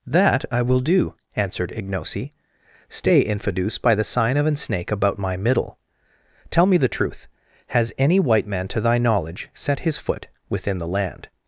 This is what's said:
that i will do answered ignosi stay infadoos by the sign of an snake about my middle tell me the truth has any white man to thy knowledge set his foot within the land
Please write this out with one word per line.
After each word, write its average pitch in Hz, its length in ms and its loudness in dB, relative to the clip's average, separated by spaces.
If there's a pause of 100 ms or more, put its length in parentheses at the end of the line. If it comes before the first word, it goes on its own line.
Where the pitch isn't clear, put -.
that 139 420 2
i 123 140 0
will 127 160 4
do 127 340 2 (220)
answered 95 360 -2
ignosi 98 600 -6 (580)
stay 180 320 2
infadoos 98 560 -2
by 117 160 2
the 107 100 2
sign 120 320 0
of 147 120 0
an 151 80 0
snake 95 360 -4
about 101 280 0
my 92 180 -2
middle 107 400 0 (720)
tell 175 160 4
me 190 120 4
the 143 100 2
truth - 400 -4 (400)
has 117 300 0
any 156 220 4
white 117 280 2
man 95 220 -2
to 110 120 -2
thy 117 160 2
knowledge 101 560 0
set - 280 -2
his 156 160 -2
foot - 300 -4 (220)
within 98 300 -2
the 85 80 -6
land 92 420 -4 (180)